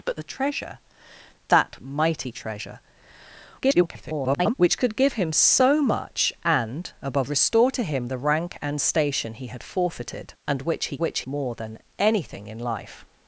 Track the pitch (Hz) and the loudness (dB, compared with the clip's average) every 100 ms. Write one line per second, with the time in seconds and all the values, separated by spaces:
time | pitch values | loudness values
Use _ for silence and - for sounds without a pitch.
0 | - 156 - - 277 277 - - _ _ | -6 -6 -10 -2 -2 -2 -10 -14 _ _
1 | - - - _ - 165 - - 131 143 | -20 -20 -20 _ 4 4 4 -8 -8 0
2 | 160 156 131 - 110 104 - 107 _ _ | 0 0 -6 -8 -8 -8 -10 -14 _ _
3 | - - - - - - 262 311 175 - | -20 -20 -20 -20 -20 0 4 4 2 -2
4 | - 156 131 - 180 262 175 - 240 214 | -6 -2 0 2 2 4 2 4 0 4
5 | 269 - 165 156 - - 262 302 277 110 | 2 2 0 2 2 4 4 4 2 0
6 | - - - - 165 147 110 139 180 - | -4 -4 -4 -2 0 2 0 -6 -8 -8
7 | 139 147 127 143 - 226 254 262 180 139 | -2 -2 0 0 2 4 4 2 -2 -2
8 | 123 127 143 151 175 - 147 147 - 165 | -2 -2 0 0 -2 -6 -4 -2 0 2
9 | 147 - 113 113 123 123 - 190 180 - | 2 0 -6 -8 -10 -10 -4 0 0 -2
10 | 120 - - - - 139 135 147 - 135 | -8 -8 -12 -10 -4 -2 0 -2 -4 -2
11 | 156 - - 143 135 113 110 110 _ - | -2 -2 -4 -4 -4 -4 -8 -10 _ 0
12 | 208 220 - 98 104 113 120 110 - - | 2 2 -2 -10 -10 -6 -4 -4 -6 -18
13 | - _ | -20 _